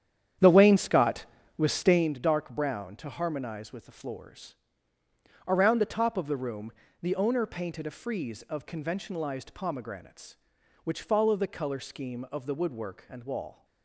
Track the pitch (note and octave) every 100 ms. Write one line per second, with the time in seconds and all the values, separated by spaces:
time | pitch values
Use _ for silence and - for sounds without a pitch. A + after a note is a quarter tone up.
0 | _ _ _ _ F#3 F3+ G#3 G3 - D3
1 | A#2+ - - _ _ - D#3 - G3 F3
2 | D#3+ C3 D#3+ D3+ - B2+ D3 A2 F#2 G2
3 | D3 A#2+ E3+ D3 B2 G#2+ G#2+ A#2+ - -
4 | C3+ F#2+ F2 - - _ _ _ _ _
5 | _ _ _ _ - F#3 G3+ A#3 G#3 -
6 | A#3 G#3 D3 C#3 B2 G#2+ A2 _ _ _
7 | F3 F#3 G#3 B3+ A3 - F3 D#3+ D3+ -
8 | A#3 G#3+ B2+ G#2+ - D3+ - E3 D3 F#3+
9 | - F3 D3+ C3+ - - F#3 C#3 A2+ F#2+
10 | F2+ - - - _ _ _ _ - D#3+
11 | - G#3+ A3 G3+ F#3+ - D3 C3+ - -
12 | B2+ B2 C3 D3 C3 C#3 F3 A2+ G#2 F2+
13 | - B2+ A#2+ A#2+ D#2 - _ _